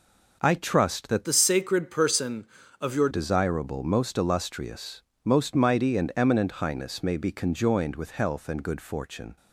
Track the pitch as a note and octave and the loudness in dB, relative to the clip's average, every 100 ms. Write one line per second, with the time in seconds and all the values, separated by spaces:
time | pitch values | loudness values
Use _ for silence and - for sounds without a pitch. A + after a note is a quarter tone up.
0 | _ _ _ _ C#3+ E3+ - D#3 G2 - | _ _ _ _ 0 0 2 2 2 0
1 | - G#2+ - D3 - F#3 F#3+ F#3 E3 - | -2 -2 0 2 4 2 2 -2 -2 0
2 | D#3 - B2+ A#2 G#2 - - _ C#3 C3 | 2 2 -2 -8 -10 -20 -20 _ -4 2
3 | C#3 - D2+ F#2+ F#2+ E2 C2+ C2+ C#2 G#2+ | 2 2 2 2 2 0 -4 -6 0 0
4 | C3+ - F2+ F2+ - - A#1+ A1+ - - | 0 0 0 0 -2 -8 -10 -10 -16 -16
5 | _ _ A2 C#3 C#3+ C#3 B2 B2 C3 A2+ | _ _ 2 2 2 2 4 4 2 0
6 | F#2+ - B2+ A#2 G2 - E2 C2+ C2 - | 0 2 4 4 2 -2 -4 -4 -8 -4
7 | F#2 E2+ F#2 - F2+ E2 A#2 A2 D2+ C#2+ | -2 -2 -4 -2 -2 0 2 2 0 -4
8 | D#2+ - G2+ C#2+ - D#2 C#2+ D2+ - D#2 | -10 -4 -4 -4 -6 -6 -4 -8 -6 -8
9 | C#2 - A1+ A#1+ _ | -8 -14 -16 -18 _